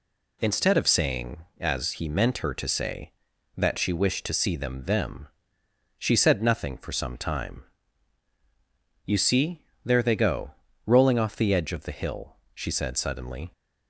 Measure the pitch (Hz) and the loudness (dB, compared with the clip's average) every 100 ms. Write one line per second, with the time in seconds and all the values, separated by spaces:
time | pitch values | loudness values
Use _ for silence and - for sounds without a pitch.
0 | _ _ _ _ 110 - 190 185 - - | _ _ _ _ -2 2 2 2 2 2
1 | 73 65 62 80 - _ 82 65 - - | 2 -2 -6 -10 -14 _ -2 -2 -4 -4
2 | 78 80 117 - 76 65 69 - 53 - | -2 2 2 0 -4 -4 -4 -4 -4 -6
3 | - _ _ _ _ - 92 - - 85 | -12 _ _ _ _ -2 0 0 -2 2
4 | 95 - - - - 78 67 65 71 107 | 0 0 -4 -2 -2 -2 -4 -6 -2 -2
5 | 64 - 73 _ _ _ _ _ _ _ | -2 -8 -16 _ _ _ _ _ _ _
6 | - 117 - 107 113 113 71 64 - - | 0 4 4 4 2 0 -4 -6 -8 -6
7 | 65 62 - 71 50 50 - _ _ _ | -6 -4 -4 -4 -6 -12 -20 _ _ _
8 | _ _ _ _ _ _ _ _ _ _ | _ _ _ _ _ _ _ _ _ _
9 | - 104 - 127 156 175 _ _ 113 123 | -2 0 2 2 0 -4 _ _ 0 2
10 | 117 110 107 64 52 - _ _ - 123 | 4 4 2 2 -6 -14 _ _ 4 6
11 | 135 120 110 - 107 95 78 80 - 73 | 6 4 0 0 2 2 0 -6 -8 -6
12 | 82 53 53 _ _ - - - 67 64 | -4 -4 -12 _ _ -8 -4 -2 -2 -2
13 | 71 64 64 64 82 _ _ _ | -4 -4 -6 -8 -10 _ _ _